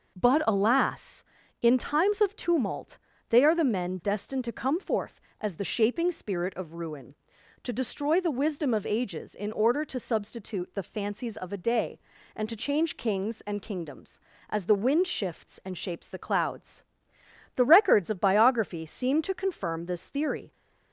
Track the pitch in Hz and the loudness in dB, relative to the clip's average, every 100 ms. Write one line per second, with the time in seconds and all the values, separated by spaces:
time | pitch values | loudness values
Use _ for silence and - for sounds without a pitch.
0 | _ - 240 294 233 202 208 262 165 131 | _ 2 4 4 2 2 4 4 2 -2
1 | - - _ _ _ _ 233 247 - 294 | -10 -10 _ _ _ _ 2 2 2 2
2 | 392 415 403 - - 339 202 143 - - | 2 2 0 0 0 2 2 -4 -10 -18
3 | _ _ _ 240 285 330 285 196 180 185 | _ _ _ 4 6 4 2 2 -2 -2
4 | - 202 - 269 240 - 262 330 - 220 | -2 -2 -4 -4 -4 -4 -2 -2 0 -2
5 | - _ _ _ 208 165 196 - 226 240 | -2 _ _ _ -6 -4 -4 2 2 2
6 | 349 - - 180 175 - 156 165 165 147 | -2 -2 -4 -2 -2 -4 -10 -6 -8 -8
7 | 120 - _ _ _ _ - 220 254 - | -12 -20 _ _ _ _ -6 -4 -4 -2
8 | 285 349 330 247 302 285 277 220 185 214 | 2 2 2 0 -2 0 0 0 0 -2
9 | 247 156 113 - 208 208 214 262 302 254 | -2 -6 -10 -8 -6 2 2 2 -2 -6
10 | - 220 208 233 - 190 175 - - 214 | -2 -2 -2 -10 -6 -6 -4 -6 -6 -6
11 | 202 202 240 208 175 196 226 240 165 - | -6 -6 -8 -6 -8 -4 0 0 -2 -8
12 | _ - - - 214 214 - 285 320 - | _ -20 -16 -6 -6 -4 -2 0 0 -2
13 | 233 196 202 220 - 208 - 185 160 127 | -2 -2 -2 -6 -6 -6 -4 -6 -6 -10
14 | - - _ - - 208 175 202 233 311 | -14 -18 _ -20 -6 -6 2 2 4 2
15 | 370 - 190 - - - 196 185 - 170 | 0 -2 -4 -6 -14 -12 -8 -6 -6 -6
16 | - 185 - 190 156 117 - - _ _ | -8 -10 -2 0 0 -4 -12 -14 _ _
17 | _ _ - - - - 240 311 285 220 | _ _ -20 -20 -10 0 8 8 8 4
18 | 175 196 196 202 240 240 202 165 160 - | 4 0 2 6 6 4 -2 -4 -6 -2
19 | 247 294 302 381 381 - 175 165 170 175 | 2 2 0 -2 -4 -2 -4 -4 -4 -4
20 | - 277 302 160 - _ _ _ _ | -4 -2 -2 -2 -8 _ _ _ _